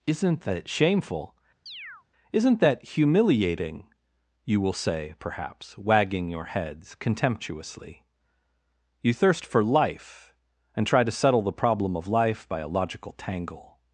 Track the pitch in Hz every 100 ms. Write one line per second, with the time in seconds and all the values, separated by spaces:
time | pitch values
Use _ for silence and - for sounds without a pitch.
0 | - 156 185 156 - 87 - - 156 196
1 | - 85 73 _ _ _ - - - -
2 | _ _ _ 220 254 220 160 123 - -
3 | 147 175 226 120 90 85 82 80 - _
4 | _ _ _ _ - 104 95 - - 80
5 | 76 80 - - 71 - - - 101 107
6 | 98 95 87 82 80 98 80 76 - -
7 | - 110 135 110 - 78 - - 85 82
8 | _ _ _ _ _ _ _ _ _ _
9 | 123 117 190 170 - 120 107 147 117 104
10 | - - - _ _ _ _ - 107 131
11 | 113 - 139 123 98 - 120 107 95 87
12 | 92 113 113 110 - 80 78 92 92 -
13 | - - - 92 87 82 - _ _